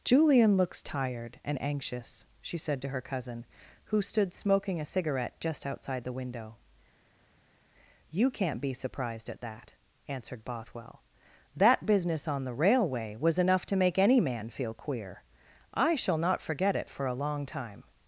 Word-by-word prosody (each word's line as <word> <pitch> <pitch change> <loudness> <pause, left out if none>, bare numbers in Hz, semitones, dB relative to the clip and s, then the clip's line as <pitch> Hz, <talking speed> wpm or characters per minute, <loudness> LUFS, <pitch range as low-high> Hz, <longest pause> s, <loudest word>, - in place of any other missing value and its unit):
"Julian 250 -7 +7
looks 185 -2 +2
tired 125 -4 -4
and 145 -2 -3
anxious," 125 -5 -3 0.2
she 170 - -5
said 150 -4 -1
to 140 - -3
her 135 -1 -4
cousin, 125 -2 -6 0.4
who 215 -1 +1
stood 200 -2 +2
smoking 195 -4 +2
a - - -4
cigarette 150 -6 0
just 160 -4 -1
outside 130 -2 -4
the 125 - -5
window. 120 -3 -8 1.5
"You 220 - +2
can't 180 - -2
be 135 -1 -3
surprised 120 -3 -4
at - - -9
that," 110 -2 -11 0.3
answered 125 -4 -6
Bothwell. 115 -1 -10 0.5
"That 220 +7 +6
business 175 -7 +3
on 140 -2 -2
the 125 -2 -5
railway 140 - +2
was 165 +7 +2
enough 185 0 +3
to 195 - +1
make 185 -1 +2
any 240 +7 +6
man 115 - -2
feel 115 -1 -5
queer. 115 - -7 0.5
I 315 +9 +3
shall 195 - +1
not 175 +3 +1
forget 185 +6 0
it - - -3
for 140 - -5
a 125 - -1
long 145 +2 -3
time." 115 -6 -8
140 Hz, 165 wpm, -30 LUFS, 125-185 Hz, 1.5 s, Julian